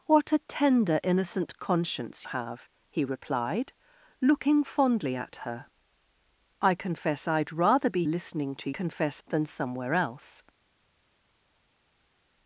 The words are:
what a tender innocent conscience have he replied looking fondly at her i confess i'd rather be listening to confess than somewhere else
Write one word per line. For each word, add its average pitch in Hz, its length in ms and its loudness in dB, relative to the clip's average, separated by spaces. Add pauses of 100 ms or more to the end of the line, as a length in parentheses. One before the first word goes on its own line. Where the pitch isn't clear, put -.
what 302 280 6
a 302 60 2
tender 240 640 2
innocent 185 560 0
conscience - 640 -2
have 120 440 -8 (220)
he 147 140 0
replied 131 680 -2 (480)
looking 294 440 4
fondly 220 500 0
at - 220 -8
her 120 300 -8 (920)
i 190 140 4
confess 165 540 -4
i'd 156 240 0
rather 214 360 4
be 180 180 0
listening 151 480 -4
to - 160 -6
confess 151 560 -4
than 156 180 0
somewhere 127 500 -4
else 147 500 -4 (2000)